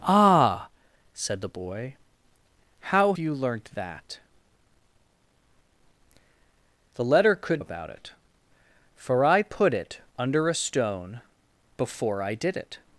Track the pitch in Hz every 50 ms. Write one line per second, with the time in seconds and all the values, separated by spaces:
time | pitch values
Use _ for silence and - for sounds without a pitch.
0 | - - 190 208 208 202 185 160 135 107 92 - - - _ _ _ _ _ _
1 | _ _ _ - - - 104 95 101 92 - 92 92 90 95 107 123 131 135 _
2 | _ _ _ _ _ _ _ _ _ _ _ _ _ _ _ _ - - - 196
3 | 202 202 190 175 160 156 147 135 131 123 117 110 - - - 104 92 90 80 76
4 | _ _ - - _ _ _ _ _ _ _ _ _ _ _ _ _ _ _ _
5 | _ _ _ _ _ _ _ _ _ _ _ _ _ _ _ _ _ _ _ _
6 | _ _ _ - _ _ _ _ _ _ _ _ _ _ _ _ _ _ _ -
7 | 123 123 143 170 208 220 196 185 - - 170 147 - - 82 85 80 78 - -
8 | - - - _ _ _ _ _ _ _ _ _ _ _ _ _ _ _ _ _
9 | - - 127 123 135 151 175 202 214 _ - - 208 175 120 98 80 _ - -
10 | - _ _ - 123 131 135 156 156 165 165 - - - - 139 117 104 101 92
11 | 90 92 110 120 - _ _ _ _ _ _ _ _ _ _ - 131 - - -
12 | 127 110 101 98 98 101 110 113 - 180 190 - - _ - - _ _ _